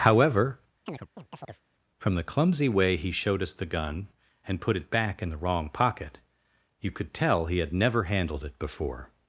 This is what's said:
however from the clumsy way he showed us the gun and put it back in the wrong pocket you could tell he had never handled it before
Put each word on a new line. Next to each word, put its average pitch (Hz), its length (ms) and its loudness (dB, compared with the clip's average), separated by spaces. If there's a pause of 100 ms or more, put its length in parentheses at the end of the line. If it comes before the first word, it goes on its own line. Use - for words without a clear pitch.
however 120 540 6 (1400)
from 95 200 0
the 85 140 -2
clumsy 147 380 2
way 95 300 4
he 87 120 -4
showed 98 320 0
us 92 120 -6
the - 100 -8
gun 82 440 -4 (380)
and 98 140 -4
put 110 160 0
it 82 140 -6
back 110 320 -2
in 90 80 -4
the 80 80 -6
wrong 85 320 -2
pocket - 480 -2 (640)
you 95 100 -4
could - 220 -8
tell 107 320 2
he 87 140 0
had 78 120 -2
never 110 320 2
handled 82 400 -2
it 71 140 -12
before 64 520 -6 (180)